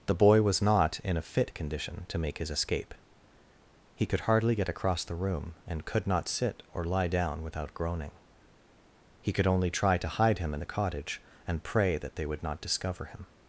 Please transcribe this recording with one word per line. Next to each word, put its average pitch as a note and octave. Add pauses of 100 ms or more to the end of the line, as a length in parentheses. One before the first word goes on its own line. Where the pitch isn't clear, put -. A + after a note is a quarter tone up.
The -
boy G#2
was G2+
not G2+
in F#2
a D#2+
fit -
condition D#2
to -
make D#2+
his D#2+
escape; - (960)
he -
could F2+
hardly A2+
get G2+
across F2+
the -
room E2+ (140)
and D#2
could -
not F2+
sit - (100)
or F2
lie F2+
down E2
without D#2
groaning. E2 (1120)
He G2+
could F#2+
only F#2
try F#2
to -
hide A2
him D2+
in D2
the D2+
cottage D#2+ (240)
and E2+
pray F#2+
that C2+
they D#2
would D2+
not D2+
discover -
him. - (220)